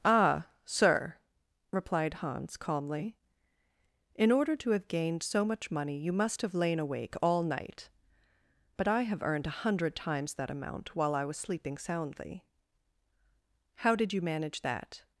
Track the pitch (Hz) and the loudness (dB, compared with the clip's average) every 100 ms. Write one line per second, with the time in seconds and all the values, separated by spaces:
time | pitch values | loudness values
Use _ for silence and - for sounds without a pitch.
0 | 220 226 175 147 - _ - - 190 - | 6 6 6 4 -4 _ -8 6 6 6
1 | - - _ _ _ _ _ 185 - 170 | 0 -12 _ _ _ _ _ -4 0 0
2 | 156 - 151 131 170 - - 147 143 151 | 0 -2 -6 -6 -8 -8 -4 -2 -2 -4
3 | 208 - _ _ _ _ _ _ _ _ | -6 -10 _ _ _ _ _ _ _ _
4 | _ - 220 262 294 311 240 208 - 170 | _ 2 4 6 4 0 0 0 0 -2
5 | 165 165 - 208 214 220 - 151 147 143 | 0 -2 0 0 0 -2 -4 -4 -4 -4
6 | 160 185 220 - 208 175 170 165 147 123 | -2 0 0 -2 -2 0 2 0 -2 -4
7 | 117 - 170 175 170 135 - - - _ | -6 0 2 2 2 -2 -6 -14 -20 _
8 | _ _ _ _ _ _ _ - 190 226 | _ _ _ _ _ _ _ -2 2 2
9 | 233 202 - 151 147 - 226 196 165 - | 2 0 0 0 -2 -2 0 2 0 -2
10 | - 147 143 - 131 139 - - - - | -2 -2 -2 -6 -6 -6 -6 -8 -8 -2
11 | 151 147 143 156 - 170 147 143 - 170 | 0 2 -2 -6 -6 -4 -4 -8 -4 -4
12 | 156 - - 185 _ _ _ _ _ _ | -4 -8 -12 -12 _ _ _ _ _ _
13 | _ _ _ _ _ _ _ - 226 226 | _ _ _ _ _ _ _ -2 2 2
14 | 214 196 180 156 156 - 139 117 - - | 0 -2 -2 -2 -4 -4 -4 -6 -8 -20
15 | _ _ | _ _